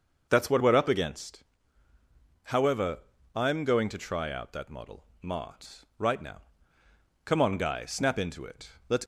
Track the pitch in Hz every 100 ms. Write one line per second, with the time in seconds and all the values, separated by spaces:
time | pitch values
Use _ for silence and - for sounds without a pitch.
0 | _ _ _ 120 - 135 123 123 147 98
1 | 80 - - - _ _ _ _ _ _
2 | _ _ _ _ - 127 139 123 92 80
3 | _ _ _ 113 127 156 135 120 107 95
4 | - 87 78 65 58 73 69 71 57 50
5 | _ _ 90 87 60 - - - _ _
6 | 110 - 71 50 - _ _ _ _ _
7 | _ _ - 160 120 95 82 62 60 -
8 | 135 - 90 76 62 - - - _ 123